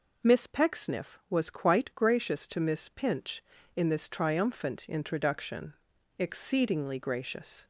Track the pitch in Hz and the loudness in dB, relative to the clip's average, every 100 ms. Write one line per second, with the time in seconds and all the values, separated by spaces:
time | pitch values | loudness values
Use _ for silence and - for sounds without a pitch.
0 | _ _ 233 240 - - 320 - - 123 | _ _ 6 6 4 0 0 0 -4 -4
1 | - - _ 170 160 - 180 185 - - | -6 -16 _ -2 -2 2 4 4 2 0
2 | 220 240 - 147 - 175 160 156 - - | 2 2 0 -4 -2 0 0 0 -4 -4
3 | 269 139 - - _ - _ - 165 156 | -2 0 -4 -12 _ -20 _ 0 2 2
4 | - - 160 160 220 - 143 110 - 156 | -2 0 0 2 0 -2 -6 -6 -6 -6
5 | 147 156 147 147 - - 151 - _ _ | -2 0 0 0 -8 -10 -10 -16 _ _
6 | _ - 180 - - 269 247 156 139 131 | _ -6 -4 -4 -2 2 2 0 -2 -4
7 | - 127 131 - - - | -2 -4 -4 -10 -12 -14